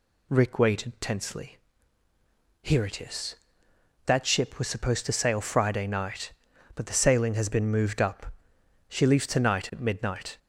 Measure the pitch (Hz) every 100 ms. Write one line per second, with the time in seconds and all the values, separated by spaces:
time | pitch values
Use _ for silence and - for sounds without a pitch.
0 | _ _ _ 127 123 - 117 101 120 -
1 | - 101 - - 135 - _ _ _ _
2 | _ _ _ _ _ _ - 147 101 -
3 | - - - - _ _ _ _ _ _
4 | - 131 - - 127 - 123 - 127 117
5 | - - 123 107 - 123 104 104 98 101
6 | 95 - - - _ _ _ - 110 -
7 | 139 123 113 110 107 117 107 110 107 -
8 | 98 - - - _ _ _ _ _ -
9 | 131 139 - 139 120 95 - - 117 98
10 | 107 92 - -